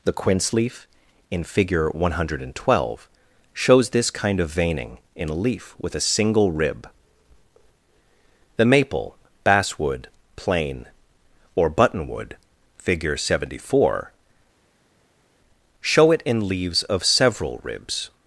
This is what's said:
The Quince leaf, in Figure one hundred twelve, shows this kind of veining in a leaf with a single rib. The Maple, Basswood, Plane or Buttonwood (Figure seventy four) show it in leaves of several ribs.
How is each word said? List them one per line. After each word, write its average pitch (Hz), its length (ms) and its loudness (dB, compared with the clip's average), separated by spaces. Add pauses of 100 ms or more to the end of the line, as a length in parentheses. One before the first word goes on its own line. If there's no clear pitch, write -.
The 95 100 0
Quince - 380 0
leaf, 117 360 -2 (420)
in 87 140 -4
Figure 90 460 0
one 85 240 -2
hundred 78 420 -6
twelve, - 520 0 (460)
shows 127 360 4
this 120 200 0
kind 101 300 -2
of 82 100 0
veining 78 480 -2 (180)
in 85 140 -6
a 78 60 -4
leaf 104 440 -4
with - 140 -8
a 76 80 -4
single 107 500 2
rib. 78 380 -2 (1700)
The 117 80 4
Maple, 120 520 2 (260)
Basswood, 78 640 0 (280)
Plane 71 500 -4 (680)
or 85 160 2
Buttonwood 76 640 -2 (460)
(Figure 80 360 -2
seventy - 560 -4
four) 62 400 2 (1700)
show 156 300 4
it 156 160 2
in 113 200 0
leaves 90 360 -2
of 92 200 -4
several 92 600 0
ribs. - 480 -10 (160)